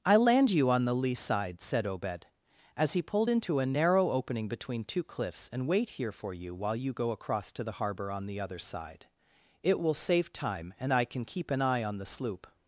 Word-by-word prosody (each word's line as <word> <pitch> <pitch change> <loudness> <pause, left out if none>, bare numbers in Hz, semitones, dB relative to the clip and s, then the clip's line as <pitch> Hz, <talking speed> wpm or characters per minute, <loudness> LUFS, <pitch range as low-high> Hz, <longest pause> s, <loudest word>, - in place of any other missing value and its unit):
"I'll 210 +4 +8
land 250 +1 +7
you 145 -8 +5
on 125 0 +4
the 120 0 +2
lee 130 0 +1
side," 95 -7 -2
said 110 +4 -1
Obed, 95 -3 -5 0.5
as 155 -1 +2
he 180 - +2
pulled 215 +6 +1
into 225 -11 +2
a 130 - +1
narrow 170 +7 +5
opening 125 -4 -2
between 120 0 -5
two 175 +11 -2
cliffs, - - -6
"and 130 +2 -3
wait 205 +7 +2
here 115 -6 -4
for 95 - -8
you 90 0 -9
while 105 +4 -2
you 130 +2 -3
go 115 0 -1
across 110 - -4
to - - -4
the - - -6
harbor 100 -1 -4
on 100 0 -5
the 100 0 -6
other 95 -2 -6
side. - - -9 0.6
It 190 +3 +4
will 160 -2 +2
save 175 +2 +1
time, 90 -1 -5
and 130 +1 -1
I 125 -1 +5
can 120 0 -6
keep 175 +4 -7
an 135 -1 +1
eye 130 -3 +3
on 105 -1 -4
the 95 - -8
sloop." 100 -2 -6
125 Hz, 225 wpm, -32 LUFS, 100-160 Hz, 0.6 s, I'll